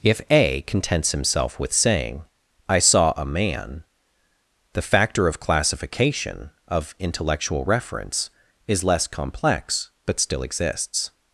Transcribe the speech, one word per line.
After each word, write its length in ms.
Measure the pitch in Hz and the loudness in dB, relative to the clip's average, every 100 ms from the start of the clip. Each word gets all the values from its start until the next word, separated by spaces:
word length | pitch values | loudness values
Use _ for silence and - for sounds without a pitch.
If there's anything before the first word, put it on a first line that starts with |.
If 180 | 104 113 - | 4 2 4
A 300 | 151 85 67 | 4 4 0
contents 500 | - 101 - 85 - | -2 -2 0 0 0
himself 480 | 71 69 - 62 - | -2 0 0 -2 -4
with 120 | 65 | -2
saying, 540 | - 120 95 58 64 - _ _ _ - | 2 2 2 -2 -8 -14 _ _ _ 0
"I 120 | 92 | 2
saw 340 | - 98 82 | 4 4 4
a 100 | 73 | 2
man," 580 | 69 78 104 62 50 73 - _ _ _ _ _ _ _ _ | -4 -2 -2 -4 -10 -14 -16 _ _ _ _ _ _ _ _
the 80 | 104 | -8
factor 460 | - 101 107 - 87 | 2 2 4 2 2
of 120 | - | 0
classification, 1120 | - 78 76 - 78 - 139 143 - 90 - _ _ | 0 2 2 -2 -8 0 0 0 -8 -10 -14 _ _
of 280 | 85 76 - | -4 -4 -6
intellectual 680 | 90 - 78 76 - 76 | -6 -2 -2 -2 -2 -2
reference, 680 | 67 117 - 55 50 - - _ _ _ - | 0 0 -2 -12 -6 -6 -8 _ _ _ -4
is 180 | 98 | 0
less 240 | 92 85 - | 2 2 0
complex, 840 | - 69 - 156 101 - - - _ - | -4 -6 0 0 0 -2 -6 -6 _ -4
but 140 | - | -2
still 240 | - 67 | -2 -2
exists. 680 | 65 - 85 - - - - _ _ | -4 -2 -2 -2 -4 -4 -6 _ _